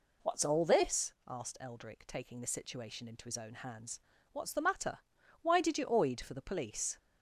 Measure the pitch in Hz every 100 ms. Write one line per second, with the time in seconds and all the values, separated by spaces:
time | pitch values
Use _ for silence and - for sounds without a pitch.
0 | _ _ - - 147 151 165 294 381 -
1 | - _ - 123 120 - 131 120 113 107
2 | - 143 127 - 240 - - 131 113 -
3 | 117 113 120 117 110 117 131 113 117 -
4 | _ _ _ 277 - - 330 392 - -
5 | _ _ _ - 320 349 339 311 262 233
6 | 147 120 - 127 - 185 113 - - -
7 | _ _